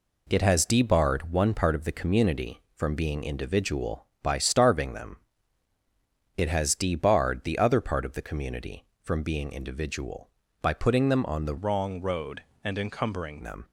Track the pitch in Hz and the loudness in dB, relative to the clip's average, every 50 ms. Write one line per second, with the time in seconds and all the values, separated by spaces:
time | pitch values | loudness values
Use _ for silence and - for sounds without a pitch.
0 | _ _ _ _ _ - - 95 90 104 90 80 - - 117 120 127 110 90 82 | _ _ _ _ _ 0 0 4 4 4 4 4 4 4 4 4 4 6 4 4
1 | 76 69 65 67 80 82 82 90 98 113 110 - - 82 76 76 76 82 - - | 6 4 2 0 -2 -2 2 2 2 2 2 2 2 2 2 0 -2 -6 -6 -2
2 | - 85 92 113 117 95 73 64 64 60 - - _ _ _ _ 82 76 76 76 | 0 2 4 4 4 4 2 0 -4 -8 -10 -14 _ _ _ _ -2 -2 0 0
3 | 82 76 73 73 - - 73 67 69 65 92 104 95 - 76 67 60 55 57 - | -2 -2 -2 -4 -4 -6 -6 -6 -4 0 0 -2 0 0 -4 -4 -4 -4 -6 -8
4 | _ _ _ _ - 71 69 67 - - - - 123 127 98 78 69 65 - 110 | _ _ _ _ -2 -2 -2 0 0 2 4 6 6 6 4 2 -2 -4 -6 -10
5 | 117 107 - _ _ _ _ _ _ _ _ _ _ _ _ _ _ _ _ _ | -12 -12 -16 _ _ _ _ _ _ _ _ _ _ _ _ _ _ _ _ _
6 | _ _ _ _ _ _ _ - 87 78 82 80 76 73 - _ 95 92 87 80 | _ _ _ _ _ _ _ -2 0 0 2 0 0 0 0 _ 0 -2 0 2
7 | - 101 110 85 65 64 64 64 _ 82 78 - 107 120 131 117 - - 73 69 | 4 4 4 4 4 0 -2 -4 _ -6 0 2 2 2 2 0 0 -2 -4 -4
8 | 64 65 - - - - - 76 69 64 62 60 62 - - - _ _ _ _ | -4 -6 -10 -10 -10 -6 -6 -6 -4 -6 -6 -8 -10 -10 -14 -14 _ _ _ _
9 | _ - 82 80 76 78 80 73 71 71 - - 65 65 65 71 78 73 - - | _ -4 -2 -2 -2 -2 -2 -2 -4 -6 -8 -8 -10 -8 -6 -6 -6 -6 -6 -8
10 | 67 60 - - - _ _ _ _ _ _ _ - - 175 - - 117 117 127 | -8 -8 -10 -12 -14 _ _ _ _ _ _ _ -2 -2 -2 2 2 2 4 4
11 | 135 135 135 131 - - 76 78 78 76 73 69 101 104 104 98 98 98 95 90 | 2 4 2 2 0 -2 -2 -2 -2 -4 -4 -4 -2 -2 0 0 -2 -4 -6 -4
12 | 92 92 90 85 76 69 71 - - _ _ _ _ 107 95 101 101 104 - - | -4 -4 -4 -2 -4 -8 -12 -14 -16 _ _ _ _ -6 -4 -4 -6 -6 -4 -4
13 | 123 113 101 95 85 76 76 76 - 57 - - - _ | -4 -4 -2 -6 -8 -8 -10 -12 -12 -12 -12 -12 -14 _